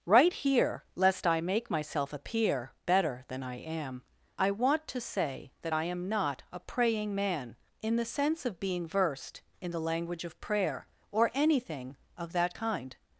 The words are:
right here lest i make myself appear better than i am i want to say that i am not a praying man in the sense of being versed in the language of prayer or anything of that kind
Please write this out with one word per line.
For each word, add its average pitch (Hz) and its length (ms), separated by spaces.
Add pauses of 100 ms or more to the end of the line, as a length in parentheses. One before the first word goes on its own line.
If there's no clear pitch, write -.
right 262 280
here 220 500 (120)
lest 185 320
i 165 140
make 196 280
myself 151 420
appear 147 640 (140)
better 165 400
than 131 160
i 127 140
am 143 440 (360)
i 190 120
want 254 380
to - 120
say 139 520 (100)
that 160 140
i 156 120
am 180 240
not 180 440
a 180 80
praying 214 560
man 165 400 (260)
in 226 140
the 233 80
sense 294 420
of 202 140
being 180 260
versed 170 560 (180)
in 175 120
the 165 80
language 165 440
of 165 160
prayer 190 460 (240)
or 220 240
anything 175 640 (200)
of 170 160
that 175 220
kind 226 440 (240)